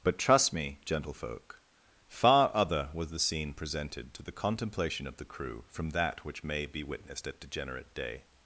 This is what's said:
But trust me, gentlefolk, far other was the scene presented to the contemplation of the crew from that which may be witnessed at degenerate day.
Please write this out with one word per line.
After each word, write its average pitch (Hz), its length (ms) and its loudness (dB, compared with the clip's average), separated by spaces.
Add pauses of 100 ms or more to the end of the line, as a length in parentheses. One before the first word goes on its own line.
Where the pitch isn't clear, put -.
But 90 140 2
trust - 340 6
me, 69 340 -4
gentlefolk, 71 760 -4 (460)
far 131 460 8
other 80 400 2
was 80 180 -2
the 80 80 -6
scene 76 340 0
presented 73 640 -6
to - 80 -12
the - 80 -10
contemplation 104 760 -2
of 65 120 -10
the - 80 -10
crew 58 420 -8
from 80 240 -4
that 85 340 0
which 76 180 -8
may 76 220 -2
be 71 180 -8
witnessed 69 440 -8
at 69 120 -8
degenerate 67 540 -8
day. 62 300 -6 (220)